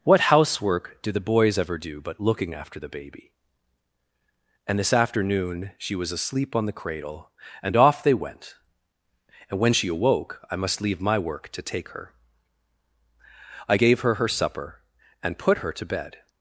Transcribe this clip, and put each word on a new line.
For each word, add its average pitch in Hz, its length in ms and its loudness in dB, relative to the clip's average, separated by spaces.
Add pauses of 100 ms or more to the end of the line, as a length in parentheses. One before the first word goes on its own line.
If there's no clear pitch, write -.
What 180 180 6
housework 110 800 2
do 107 80 -4
the 98 100 -2
boys 110 380 2
ever 87 180 -4
do 78 240 -10
but 80 180 -10
looking 101 360 -2
after 78 240 -12
the 73 100 -12
baby? 71 440 -14 (1300)
And 101 140 0
this 101 140 0
afternoon 98 840 0
she - 160 -8
was 90 180 -4
asleep 135 440 -6
on 110 100 0
the 104 80 -4
cradle, 76 560 -10 (320)
and 98 160 0
off 139 240 6
they 139 140 4
went, - 400 -10 (960)
and 98 80 -4
when 117 140 4
she 107 160 0
awoke, 87 520 0 (100)
I 90 60 -4
must 95 240 -2
leave 98 220 -2
my 104 160 2
work 80 320 -8
to - 120 -10
take - 280 -8
her. - 240 -14 (1500)
I 104 80 6
gave 117 280 6
her 117 140 2
her 113 140 0
supper, - 520 -4 (420)
and 87 160 -4
put 196 200 4
her 82 140 -4
to - 120 -8
bed. 76 320 -6 (240)